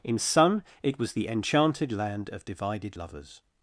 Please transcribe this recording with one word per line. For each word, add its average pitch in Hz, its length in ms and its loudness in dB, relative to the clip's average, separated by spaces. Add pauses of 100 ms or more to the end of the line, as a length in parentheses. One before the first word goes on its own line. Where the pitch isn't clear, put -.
In 117 140 0
sun 180 460 4 (180)
it 139 160 0
was 117 160 -2
the 104 140 -2
enchanted 143 640 2
land 104 380 -4
of - 160 -12
divided 101 520 -6
lovers. 80 460 -12 (220)